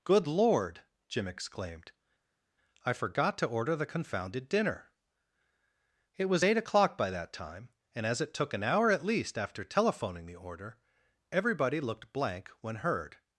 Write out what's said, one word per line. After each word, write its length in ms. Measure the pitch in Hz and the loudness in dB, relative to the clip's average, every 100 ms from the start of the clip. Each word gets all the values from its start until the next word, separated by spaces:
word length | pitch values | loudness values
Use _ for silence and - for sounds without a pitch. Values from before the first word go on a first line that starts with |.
"Good 240 | - 202 156 | 6 4 4
Lord!" 540 | 165 233 151 90 85 _ _ _ | 4 4 4 2 -6 _ _ _
Jim 200 | 123 95 | -4 -4
exclaimed. 640 | 90 - - 92 85 - _ _ _ _ _ _ _ _ _ | -6 -10 -8 -10 -10 -18 _ _ _ _ _ _ _ _ _
"I 80 | 123 | -4
forgot 460 | 120 107 90 156 - | -2 -2 2 2 0
to 80 | 139 | -2
order 300 | 113 120 160 | 0 0 0
the 100 | 147 | -2
confounded 600 | 165 - 98 92 120 131 | -4 -2 -4 -4 -8 -2
dinner!" 440 | 202 202 - - _ _ _ _ _ _ _ _ _ _ _ _ - | 0 0 -2 -12 _ _ _ _ _ _ _ _ _ _ _ _ -4
It 100 | 190 | 2
was 180 | 180 | 4
eight 160 | 185 220 | 6 4
o'clock 400 | 220 202 190 - | 4 4 4 4
by 120 | 101 | -2
that 240 | 92 82 | -2 -6
time, 360 | - 80 87 123 _ _ | -10 -12 -12 -16 _ _
and 120 | 117 | -4
as 160 | 110 117 | -2 0
it 120 | 143 | -2
took 200 | - 147 | -2 -2
an 100 | 104 | 0
hour 260 | 107 185 226 | 0 2 2
at 160 | 196 | 2
least 320 | 180 220 - - | 2 -2 -2 -6
after 260 | 101 - | -6 -8
telephoning 600 | 95 - 226 - 104 87 | -2 2 2 0 -6 -6
the 100 | 85 | -14
order, 440 | 87 90 87 104 - _ _ _ _ _ | -14 -14 -12 -14 -16 _ _ _ _ _
everybody 480 | 175 226 175 131 151 | -2 0 0 0 0
looked 340 | 127 110 - | -2 -6 -8
blank 360 | 135 131 90 - - | -4 -2 -4 -12 -12
when 160 | 110 113 | -10 -4
heard. 400 | 170 110 78 - _ | -2 -2 -6 -16 _